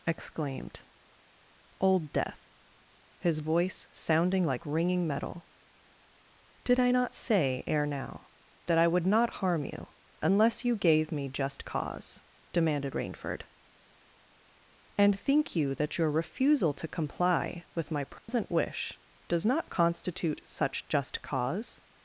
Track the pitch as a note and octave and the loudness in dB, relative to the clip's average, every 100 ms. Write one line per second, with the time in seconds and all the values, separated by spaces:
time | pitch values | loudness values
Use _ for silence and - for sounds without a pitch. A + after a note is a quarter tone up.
0 | - E3 - - D3 C3 B2 - - _ | -4 -4 -6 -4 -4 -4 -8 -12 -14 _
1 | _ _ _ _ _ _ _ - F#3+ F#3+ | _ _ _ _ _ _ _ 0 2 2
2 | D3+ C#3+ - - _ _ _ _ _ _ | 2 -2 -2 -6 _ _ _ _ _ _
3 | _ _ F3 D#3 D3+ E3 F3+ - - - | _ _ -2 0 0 0 0 -4 -10 -6
4 | - D#3+ F3+ F#3 E3+ B2+ D3 D#3 F3 F3+ | 2 2 4 2 2 0 0 0 2 2
5 | E3+ C#3 - F3 - _ _ _ _ _ | 0 -2 -4 -8 -14 _ _ _ _ _
6 | _ _ _ _ _ - - B3 B3 B3 | _ _ _ _ _ -10 0 2 4 2
7 | B3 - - G#3 C#3 B2+ - D#3 D3 C#3+ | 0 -4 0 2 2 -2 -2 0 0 -2
8 | A#2 - - _ - _ - E3 E3+ F3 | -6 -12 -16 _ -20 _ 0 4 4 4
9 | E3+ G#3+ A#3+ - F#3+ E3 D3 - - - | 2 2 2 0 0 0 -2 -6 -12 -18
10 | _ _ E3+ G3 A3+ - A#3+ A3+ E3+ D#3 | _ _ 2 4 4 2 0 2 4 4
11 | D#3 D3 C#3 C3+ C#3 - - - - - | 2 -4 -4 -4 -4 -4 -6 -6 -4 -6
12 | - - - - - F3 D#3+ D3 C#3 C3 | -8 -10 -14 -20 -4 0 2 0 -2 -4
13 | A2+ F2+ F2 F2 - _ _ _ _ _ | -6 -6 -6 -6 -10 _ _ _ _ _
14 | _ _ _ _ _ _ _ _ _ - | _ _ _ _ _ _ _ _ _ 2
15 | G3+ G3+ - D4 D4 E3+ C#3 C3+ D3+ - | 4 4 2 2 2 0 0 0 -2 2
16 | D#3+ D3+ E3 - C4 D4 F3 - - - | 2 2 -2 0 2 4 2 0 -6 -4
17 | D3+ - F3+ D3+ A2 E3+ - - D#3 D3+ | -4 0 0 2 -2 -8 -6 -6 -2 -4
18 | C#3 - - B3 - E3+ - - - - | -4 -10 -4 -4 0 0 0 -4 -10 -12
19 | _ - - E3+ G3+ C#4+ - - E3+ E3+ | _ -20 -2 0 2 0 -2 0 2 0
20 | - - E3 - - - D3 - - D3 | -6 -2 -4 -4 -6 -2 -2 -4 -2 -2
21 | C3+ - - C3+ B2 F3 A#3+ - _ _ | -2 -10 -6 -2 -2 -4 -6 -12 _ _